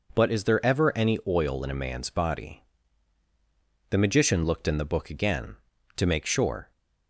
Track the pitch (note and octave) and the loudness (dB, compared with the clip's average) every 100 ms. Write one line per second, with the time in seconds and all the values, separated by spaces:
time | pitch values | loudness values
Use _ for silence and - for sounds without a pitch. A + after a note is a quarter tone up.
0 | _ - A2+ G#2+ G2 A2 A#2+ C#3 D#3 - | _ 0 2 2 2 2 2 2 2 2
1 | A2 A2 - F2 D2 C2+ C2+ C2+ C2+ B1 | 0 0 0 0 0 -2 -4 -4 -6 -6
2 | B1+ - E2 C2 G1+ - _ _ _ _ | -6 -2 -2 -2 -8 -18 _ _ _ _
3 | _ _ _ _ _ _ _ _ _ G2+ | _ _ _ _ _ _ _ _ _ 0
4 | G2+ C#3 D3 F#2 D#2+ E2 - D2+ D2 E2 | 2 2 2 0 0 -2 -2 -2 -2 -4
5 | - D2 G#2 D3 A2 G#2+ _ _ _ - | -4 -4 -2 -2 -6 -18 _ _ _ -2
6 | F2+ D#2 - - G2 G#1+ - _ _ _ | 0 0 -2 -2 -2 -4 -12 _ _ _